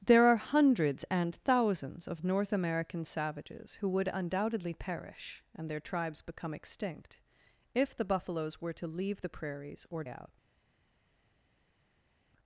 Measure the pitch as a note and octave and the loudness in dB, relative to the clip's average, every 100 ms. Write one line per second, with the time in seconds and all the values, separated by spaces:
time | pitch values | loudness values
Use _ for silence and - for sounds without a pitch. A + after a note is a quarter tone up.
0 | - A#3 A#3+ A#3 - D4 C#4+ G3+ D3+ C3+ | 8 8 10 6 4 6 6 6 2 0
1 | - F#3 E3+ - - B3+ A3+ F#3 C3 - | -2 0 0 0 2 4 4 0 -4 -10
2 | - D3 F3 G3 G3+ G3 F3 E3 D#3+ E3+ | -10 -4 0 0 0 0 0 -2 -2 -6
3 | D#3+ - D#3 D#3 - - - - G3+ F#3 | -6 -4 -4 -6 -12 -14 -14 -6 -2 0
4 | F#3+ F#3+ F3 F#3 A3 G#3+ E3+ E3 - F3 | 0 -2 -2 0 0 -2 -4 -6 -6 -6
5 | - - - - _ - D#3+ D3+ - F3 | -8 -14 -16 -16 _ -10 -6 -6 -4 -4
6 | E3 D#3 - - E3 D3+ - - D#3 D3+ | -4 -6 -12 -10 -8 -8 -10 -6 -6 -8
7 | - - _ _ _ _ _ A#3+ C4+ - | -16 -20 _ _ _ _ _ -2 -2 -2
8 | F#3+ F#3 - E3 D#3 - E3+ D#3+ E3 E3 | -2 -2 0 -4 -4 -4 -8 -6 -6 -4
9 | G3 G3+ F3 - D3+ C#3+ C#3+ - - E3 | -4 -4 -8 -6 -8 -6 -10 -12 -8 -8
10 | C#3 - - _ _ _ _ _ _ _ | -8 -12 -16 _ _ _ _ _ _ _
11 | _ _ _ _ _ _ _ _ _ _ | _ _ _ _ _ _ _ _ _ _
12 | _ _ _ _ | _ _ _ _